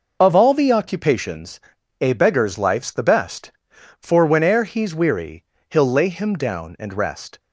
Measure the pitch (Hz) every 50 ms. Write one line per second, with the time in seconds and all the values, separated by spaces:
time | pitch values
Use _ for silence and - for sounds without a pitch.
0 | _ _ _ _ 190 190 160 185 226 262 277 294 285 269 240 220 - - - -
1 | - 160 127 104 - 98 82 78 80 - - - _ _ _ _ _ _ _ _
2 | 135 131 123 101 165 214 180 131 110 101 92 107 101 92 98 120 - - _ -
3 | 113 170 208 185 - 87 - - - - _ _ _ _ _ - - - _ _
4 | - - 170 170 165 151 156 156 160 175 208 233 226 180 - 226 220 196 160 156
5 | 170 160 113 90 82 78 80 85 _ _ _ _ _ _ - 160 139 127 123 139
6 | 170 190 170 - 202 214 202 151 - 120 95 85 82 78 87 - 107 104 95 101
7 | 101 82 71 - - - - _ _ _